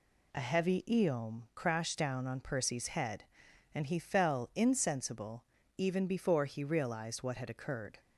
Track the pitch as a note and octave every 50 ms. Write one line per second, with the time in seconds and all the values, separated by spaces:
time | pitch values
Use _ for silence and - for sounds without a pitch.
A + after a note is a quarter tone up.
0 | _ _ _ _ _ _ - C#3+ B2 A#2+ D#3 E3+ E3 F3+ F#3 F#3 - - A#3 A#3
1 | G#3+ D#3+ B2+ A#2+ A2+ A2 A2 A#2 A#2 - _ - - F3+ D#3+ E3 D#3+ - - -
2 | D#3+ C#3 C3 B2+ B2+ C3 B2+ C3 - - - C3 - - B2 A#2+ - - - E3+
3 | C3+ A2+ G2+ - - _ _ - - - - - _ _ - D3 D#3 C3 F3 E3
4 | - - - G3 F3+ D#3+ C#3+ B2 A#2+ - _ - A3+ B3+ C4+ B3 - F3+ D3 C3
5 | - - B2 G#2+ G#2 G#2+ A2+ A#2 _ _ _ _ _ _ _ - F#3+ F#3+ E3+ F#3+
6 | F#3+ F3 F#3+ F3 - F#3+ E3+ D3+ C#3+ C3+ - D3 C#3+ C#3 E3 D#3+ C#3 A#2+ A2+ A2
7 | A2 A2+ A2+ - - B2+ B2 A#2+ B2+ A2+ A2+ - - - C#3 A#2 G#2 - - -
8 | _ _ _